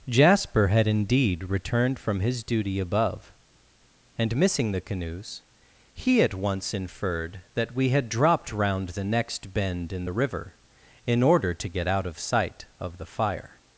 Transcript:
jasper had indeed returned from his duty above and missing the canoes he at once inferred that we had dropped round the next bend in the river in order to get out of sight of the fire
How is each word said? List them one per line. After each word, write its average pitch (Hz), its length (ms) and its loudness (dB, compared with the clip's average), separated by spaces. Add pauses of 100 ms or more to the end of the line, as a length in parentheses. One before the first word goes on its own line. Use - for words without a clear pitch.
jasper 123 580 4
had 107 200 4
indeed 107 600 2
returned 120 500 0
from 98 200 -2
his 117 240 -2
duty 101 360 0
above 95 520 -2 (840)
and 113 180 0
missing 135 360 2
the 92 100 -2
canoes 90 600 -8 (520)
he 254 280 2
at 123 120 2
once 95 400 -2
inferred 92 680 -4 (140)
that 117 200 -4
we 131 140 2
had 127 200 0
dropped 143 420 2
round 98 380 0
the 98 140 -6
next 104 500 -4
bend 90 400 -2
in 90 120 -4
the 90 100 -4
river 113 420 -4 (520)
in 120 160 2
order 127 320 4
to 98 140 -8
get 87 180 -4
out 95 200 0
of 82 120 -8
sight - 480 -4 (140)
of 90 180 -10
the 92 80 -12
fire - 520 -4 (180)